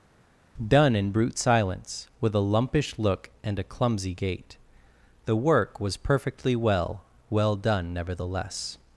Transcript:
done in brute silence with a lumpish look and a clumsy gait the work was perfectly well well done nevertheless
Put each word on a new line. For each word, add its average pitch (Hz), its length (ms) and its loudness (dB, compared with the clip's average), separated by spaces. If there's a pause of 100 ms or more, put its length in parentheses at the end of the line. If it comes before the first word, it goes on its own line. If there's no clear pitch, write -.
(580)
done 127 360 4
in 101 160 2
brute 110 260 2
silence 104 720 0 (100)
with 107 160 0
a 104 60 4
lumpish 117 560 0
look 104 320 0 (140)
and 101 160 -4
a 92 60 -6
clumsy 101 500 -2
gait 90 440 -6 (680)
the 113 100 0
work 123 440 0
was 101 180 -4
perfectly 131 580 -2
well 98 500 0 (260)
well 107 240 2
done 98 360 -2
nevertheless 87 880 -6 (200)